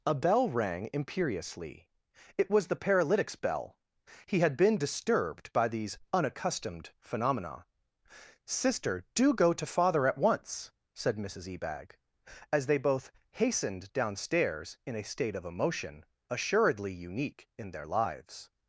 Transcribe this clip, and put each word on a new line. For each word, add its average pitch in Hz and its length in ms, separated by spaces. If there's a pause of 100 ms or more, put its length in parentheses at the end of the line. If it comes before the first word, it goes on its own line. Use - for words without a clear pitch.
A 151 120
bell 196 340
rang 107 440
imperiously. 104 960 (440)
It - 140
was 202 180
the - 140
paralytic's 185 540
bell. 76 420 (480)
He 185 140
had 156 160
been 202 220
disturbed 139 720
by 117 160
these 110 300 (160)
unaccustomed 123 800 (100)
phenomena. 110 640 (800)
"Sister, 104 580 (100)
do 262 200
go 170 180
to 160 140
father 175 400
at 131 100
once," - 560 (240)
said 110 220
Missus 95 300
Ebag, 80 500 (520)
as 143 160
they 143 120
both 135 340 (200)
hastened 104 600
downstairs 107 960
in 123 100
a 104 160
state 110 240
of 87 80
emotion, 87 600 (240)
assuredly 123 640
unique 90 640
in 101 140
their 76 140
lives. 85 640 (180)